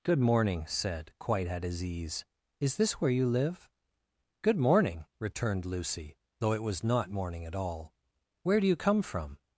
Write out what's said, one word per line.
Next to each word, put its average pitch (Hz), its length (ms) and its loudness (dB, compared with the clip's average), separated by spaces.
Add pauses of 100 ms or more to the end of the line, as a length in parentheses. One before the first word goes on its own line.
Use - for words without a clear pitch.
"Good 175 160 2
morning," 110 480 4
said, 82 520 -4
quite 98 260 -2
at 87 180 -4
his 87 200 -4
ease; 85 420 -6 (340)
"is 139 180 -2
this 214 160 0
where 139 180 0
you 127 160 2
live?" 135 420 -2 (720)
"Good 220 160 2
morning," 127 480 4 (140)
returned 101 440 -2
Lucy, 87 540 -6 (220)
though 110 140 2
it 110 100 -2
was 104 200 -4
not 113 280 0
morning 87 340 -4
at 82 80 -8
all; 87 400 -6 (500)
"where 202 180 2
do 196 60 2
you 180 100 4
come 208 260 2
from?" 78 360 -6 (180)